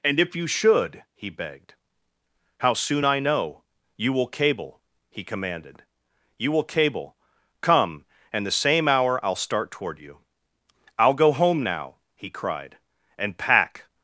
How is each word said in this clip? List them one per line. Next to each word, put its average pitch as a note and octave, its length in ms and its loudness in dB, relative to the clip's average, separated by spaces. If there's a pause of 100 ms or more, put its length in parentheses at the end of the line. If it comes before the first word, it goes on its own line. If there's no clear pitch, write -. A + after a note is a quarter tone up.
"And C#3+ 160 0
if E3+ 160 0
you E3+ 120 -6
should!" D#3 560 2 (120)
he G2+ 140 -12
begged. D#2+ 460 -12 (800)
"How B2+ 160 2
soon C#3+ 320 -2
I C#3 160 2
know? C3+ 440 -2 (340)
You B2 160 -2
will B2+ 140 0
cable," B2 520 -2 (300)
he G2+ 140 -12
commanded. F2 600 -8 (540)
"You C3 140 -2
will D#3 120 2
cable C3 520 -2 (460)
'Come,' G2+ 440 2 (260)
and G#2 140 -4
the F#2+ 60 -2
same D#3 360 2
hour B2+ 360 2
I'll F#2+ 120 0
start - 360 -6
toward E2+ 280 -8
you. C#2+ 200 -20 (760)
I'll B2 160 6
go D3+ 180 4
home D#3+ 320 2
now," D#2 320 -6 (200)
he G2 140 -14
cried, D2 480 -8 (400)
"and G2 200 -6
pack!" - 480 2 (180)